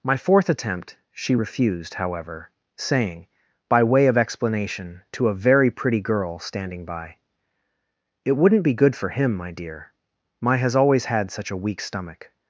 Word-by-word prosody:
My 135 +1 +1
fourth 190 +7 +3
attempt 110 - -4 0.2
she 130 - -1
refused, 110 -6 -2
however, 85 -4 -7 0.2
saying 100 -12 -2 0.4
by 120 0 +5
way 130 +4 +5
of 130 -2 +4
explanation 105 -6 -2
to 120 - +1
a 105 - 0
very 125 +5 +4
pretty 120 -5 -1
girl 95 -5 -3
standing 90 -3 -9
by, 85 -1 -10 1.1
"It 135 +1 +1
wouldn't 200 +6 +6
be 145 -6 +2
good 140 0 +4
for - - -5
him, 130 -2 0
my 90 -2 -8
dear; 85 -3 -13 0.5
my 125 +2 +2
has 130 0 0
always 135 -2 +4
had 105 -5 -2
such 105 - -8
a 95 - -6
weak 105 0 -5
stomach. 90 -5 -10
110 Hz, 165 wpm, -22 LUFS, 90-130 Hz, 1.1 s, wouldn't